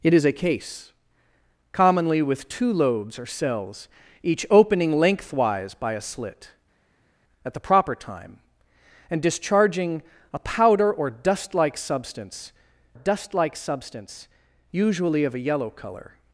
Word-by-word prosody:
It 165 +1 +4
is 165 -3 +6
a 145 - +5
case, 170 +3 -5 0.8
commonly 175 -4 +4
with 135 -2 -3
two 245 -1 -1
lobes 120 - -1
or 120 - -11
cells, 115 - -6 0.3
each 165 -2 -2
opening 200 -7 +6
lengthwise 130 - 0
by 115 -3 -5
a 105 - -7
slit, 110 - -10 0.9
at - - -8
the - - -11
proper 190 0 +3
time, - - -16 0.7
and 165 -2 -2
discharging 175 -1 +1 0.3
a - - -6
powder 210 -2 +4
or 145 -9 -3
dust 190 - -2
like 155 -4 +1
substance 130 -9 -8 0.4
dust 200 +10 -4
like 165 -3 0
substance, 135 - -10 0.4
usually 175 -6 +1
of 135 -3 -2
a 125 - -6
yellow 145 -3 -2
color. - - -16
160 Hz, 130 wpm, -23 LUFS, 130-185 Hz, 0.9 s, is